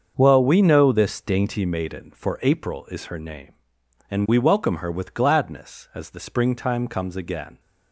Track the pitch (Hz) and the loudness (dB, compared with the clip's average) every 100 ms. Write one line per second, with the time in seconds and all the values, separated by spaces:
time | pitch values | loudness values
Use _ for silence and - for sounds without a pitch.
0 | _ - 135 135 127 180 185 147 143 107 | _ 2 6 6 4 4 6 6 6 4
1 | 101 - - 98 101 - 92 85 80 73 | 0 -4 -2 0 0 0 -2 -2 -4 -8
2 | - _ 101 85 127 165 90 73 - 90 | -16 _ -6 -2 0 0 -4 -8 -10 -12
3 | - 85 80 76 71 _ _ _ _ _ | -10 -10 -10 -14 -18 _ _ _ _ _
4 | _ 101 101 120 131 214 160 82 85 85 | _ -4 2 2 4 2 0 -4 -4 -6
5 | 92 - 131 156 - 73 - - - - | -8 -2 0 0 -2 -12 -16 -20 -16 -14
6 | 85 - - - 123 123 127 120 120 95 | -14 -16 -6 -2 0 -2 -4 -4 -4 -4
7 | 92 90 87 82 76 - _ _ _ | -6 -8 -8 -8 -10 -18 _ _ _